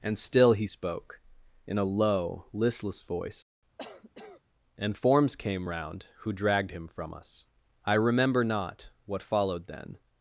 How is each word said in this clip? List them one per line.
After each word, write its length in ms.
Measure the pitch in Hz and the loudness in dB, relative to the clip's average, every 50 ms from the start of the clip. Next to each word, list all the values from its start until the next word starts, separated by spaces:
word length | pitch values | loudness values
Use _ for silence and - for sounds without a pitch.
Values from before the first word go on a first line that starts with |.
| - | -2
And 140 | 104 110 | -2 -2
still 360 | - - - - 127 127 120 113 | -2 -4 2 6 8 8 8 8
he 140 | 101 110 | 4 0
spoke 560 | 101 - _ - 87 82 - - _ - _ _ - - - - - _ - _ | -6 -6 _ -6 -6 -6 -6 -10 _ -20 _ _ -20 -20 -20 -20 -20 _ -20 _
In 100 | - 101 | -4 0
a 60 | 104 101 | 0 0
low, 600 | 95 98 101 107 107 101 92 87 85 90 95 - - - | 0 2 2 2 2 2 0 0 -4 -6 -10 -14 -10 -2
listless 480 | 104 113 120 113 - 107 101 90 - | 0 0 0 0 -2 -8 -8 -8 -8
voice; 420 | - - - 85 - - - - - _ _ _ _ _ _ - - - - - - - _ 466 440 415 370 - _ _ _ _ _ _ _ - | -8 -6 -6 -6 -6 -8 -10 -14 -18 _ _ _ _ _ _ -16 -16 -16 -16 -20 -20 -20 _ -20 -20 -20 -20 -20 _ _ _ _ _ _ _ -6
and 180 | 101 104 101 | -6 -6 -4
forms 400 | - - 127 135 147 147 131 - | 0 2 4 6 6 4 2 0
came 340 | - - 107 98 92 92 | -4 -4 -4 -4 -4 -4
round 400 | 90 85 82 80 78 85 95 - - _ - | -6 -6 -6 -6 -8 -10 -12 -16 -18 _ -8
Who 120 | - 110 | -6 -6
dragged 380 | 104 92 101 104 101 101 101 92 | -4 0 2 2 4 2 0 -2
him 160 | 90 85 82 | -8 -12 -12
from 280 | 85 _ - 82 80 80 | -12 _ -10 -10 -10 -10
us. 320 | 78 - - - - - _ _ _ _ _ _ _ _ | -14 -16 -16 -18 -18 -20 _ _ _ _ _ _ _ _
I 100 | 104 104 | 2 2
remember 500 | 107 110 120 117 123 127 135 123 127 117 | 4 4 4 4 4 4 4 4 2 2
not 460 | 113 110 104 92 90 - - - - _ _ _ | 2 0 -2 -4 -6 -10 -14 -20 -20 _ _ _
What 160 | - 98 95 | -6 -6 -6
followed 460 | - - 110 104 101 95 87 87 87 - | -4 0 0 2 2 2 -2 -4 -8 -10
then. 280 | 78 - - - - - _ _ _ _ | -14 -12 -12 -14 -16 -18 _ _ _ _